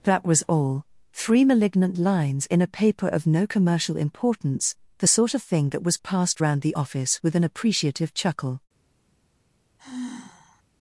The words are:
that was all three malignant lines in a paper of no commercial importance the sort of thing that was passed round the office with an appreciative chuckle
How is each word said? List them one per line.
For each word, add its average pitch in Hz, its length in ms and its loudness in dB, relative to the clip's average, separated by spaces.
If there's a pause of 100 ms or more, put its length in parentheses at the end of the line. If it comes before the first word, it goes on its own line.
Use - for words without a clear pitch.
that 190 220 0
was 165 220 2
all 143 360 0 (300)
three 247 320 4
malignant 190 540 2
lines 160 480 0
in 175 120 2
a 175 140 0
paper 202 340 0
of 160 200 -2
no 165 180 2
commercial 170 520 0
importance 151 760 -2 (220)
the - 100 0
sort 226 280 2
of 262 80 -2
thing 147 280 0
that 151 140 -6
was 170 140 0
passed 180 440 -2
round 147 220 0
the 151 160 -2
office 135 480 -4
with 165 140 -2
an 175 80 4
appreciative 160 680 -2
chuckle 135 520 -4 (2250)